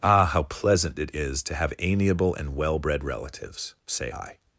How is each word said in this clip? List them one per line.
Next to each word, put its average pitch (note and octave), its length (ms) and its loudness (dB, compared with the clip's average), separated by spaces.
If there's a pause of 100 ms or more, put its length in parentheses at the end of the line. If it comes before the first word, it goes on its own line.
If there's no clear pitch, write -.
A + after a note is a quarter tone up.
Ah, G2 220 6
how E2+ 180 2
pleasant F2 540 2
it D2+ 160 -4
is C#2 300 -2
to - 100 -6
have D#2 240 -2
amiable F#2 560 2
and C#2+ 220 -6
well D#2 240 0
bred D2 260 -2
relatives, - 720 -10 (140)
say - 240 -4
I" G1+ 280 -12 (220)